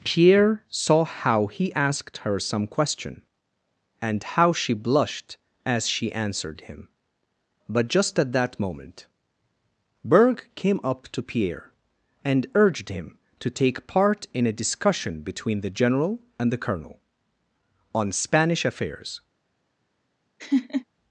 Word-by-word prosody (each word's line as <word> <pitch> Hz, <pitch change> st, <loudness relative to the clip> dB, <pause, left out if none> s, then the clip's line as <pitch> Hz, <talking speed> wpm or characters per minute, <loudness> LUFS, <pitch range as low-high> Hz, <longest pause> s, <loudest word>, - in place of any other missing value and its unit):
Pierre 200 Hz, +5 st, +6 dB
saw 160 Hz, +1 st, +3 dB
how 115 Hz, -8 st, +1 dB
he 185 Hz, -, -4 dB
asked 140 Hz, 0 st, -1 dB
her 100 Hz, -2 st, -3 dB
some 105 Hz, +3 st, -2 dB
question, 150 Hz, +6 st, -3 dB, 0.8 s
and 110 Hz, -2 st, -3 dB
how 170 Hz, 0 st, +4 dB
she 130 Hz, -7 st, 0 dB
blushed 120 Hz, +3 st, -1 dB, 0.3 s
as 120 Hz, -3 st, 0 dB
she 110 Hz, -2 st, -1 dB
answered 95 Hz, -8 st, -5 dB
him. -, -, -17 dB, 0.8 s
But 120 Hz, +2 st, +1 dB
just 195 Hz, +7 st, +1 dB
at 145 Hz, -7 st, +2 dB
that 125 Hz, -1 st, -1 dB
moment. 85 Hz, -10 st, -8 dB, 1.0 s
Berg 240 Hz, 0 st, +5 dB
came 195 Hz, -1 st, 0 dB
up 130 Hz, 0 st, -4 dB
to -, -, -5 dB
Pierre, 95 Hz, -9 st, -4 dB, 0.5 s
and 135 Hz, -3 st, +1 dB
urged 190 Hz, -, +4 dB
him 90 Hz, -5 st, -10 dB, 0.2 s
to -, -, -3 dB
take 130 Hz, -2 st, -1 dB
part 205 Hz, +2 st, +2 dB
in 120 Hz, -1 st, +1 dB
a 110 Hz, -, 0 dB
discussion 115 Hz, -, -1 dB
between 100 Hz, +5 st, -5 dB
the 100 Hz, -, -5 dB
general 130 Hz, -, +1 dB, 0.2 s
and 120 Hz, 0 st, +1 dB
the 125 Hz, -, -2 dB
colonel, 90 Hz, -9 st, -6 dB, 0.9 s
on 110 Hz, -3 st, -1 dB
Spanish 160 Hz, -, +2 dB
affairs. -, -, -5 dB
125 Hz, 125 wpm, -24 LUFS, 105-165 Hz, 1.0 s, Pierre